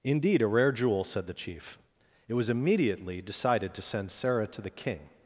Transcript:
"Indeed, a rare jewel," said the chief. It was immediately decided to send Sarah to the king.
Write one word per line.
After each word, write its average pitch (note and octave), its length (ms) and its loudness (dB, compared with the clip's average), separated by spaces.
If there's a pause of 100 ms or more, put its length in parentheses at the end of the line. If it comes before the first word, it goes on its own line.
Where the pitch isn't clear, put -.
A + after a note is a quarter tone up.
"Indeed, D3+ 380 4
a A2 60 4
rare B2 240 4
jewel," A2+ 320 2
said F#2 240 -4
the F2+ 60 -8
chief. - 440 -12 (500)
It A2+ 60 -4
was A#2+ 160 0
immediately A#2 720 0
decided G2+ 520 0
to - 80 -10
send G2 280 -4
Sarah A#2+ 380 -2
to - 140 -12
the G2+ 80 -8
king. D#2 420 -8 (140)